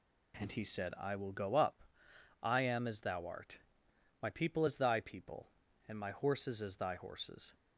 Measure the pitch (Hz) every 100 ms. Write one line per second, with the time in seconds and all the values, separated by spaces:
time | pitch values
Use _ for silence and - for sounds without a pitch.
0 | _ _ _ - 104 - 101 - 90 -
1 | 98 101 98 98 98 135 131 _ - _
2 | - - - _ 110 127 127 120 120 104
3 | 104 90 85 - - - - _ _ _
4 | _ _ 110 - 160 160 156 - 131 113
5 | - 95 - - - _ _ _ - 107
6 | 101 98 143 139 - 110 101 92 92 90
7 | 98 87 - - - - _